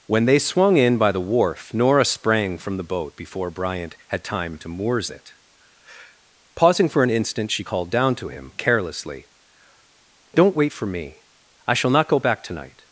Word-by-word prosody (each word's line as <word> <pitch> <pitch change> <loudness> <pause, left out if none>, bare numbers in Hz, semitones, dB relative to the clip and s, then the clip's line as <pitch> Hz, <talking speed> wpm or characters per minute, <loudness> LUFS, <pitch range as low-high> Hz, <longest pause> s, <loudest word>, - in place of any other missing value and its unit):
When 110 +2 +2
they 135 +3 +6
swung 185 +6 +4
in 120 -2 +5
by 105 -2 +3
the 95 -1 -3
wharf 110 +7 -1
Nora 130 +5 +4
sprang 110 -7 +1
from 95 +3 -7
the 95 - -6
boat 85 - -6
before 90 -2 -8
Bryant 90 -1 -6
had - - -5
time 85 -2 -6
to - - -15
moors 100 +5 -3
it. - - -18 1.2
Pausing 175 +1 +5
for 140 - +2
an 125 - +3
instant, 110 -1 -2
she - - -1
called 90 -1 -5
down 130 +1 +2
to - - -9
him, 65 -2 -15
carelessly, - - -2 1.1
"Don't 180 +2 +5
wait 150 -1 +2
for 110 - -7
me. 85 -8 -9 0.4
I - - +4
shall 125 - +1
not 155 +2 +4
go - - +3
back 120 -6 0
tonight." 75 -7 -13
110 Hz, 180 wpm, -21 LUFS, 90-135 Hz, 1.2 s, they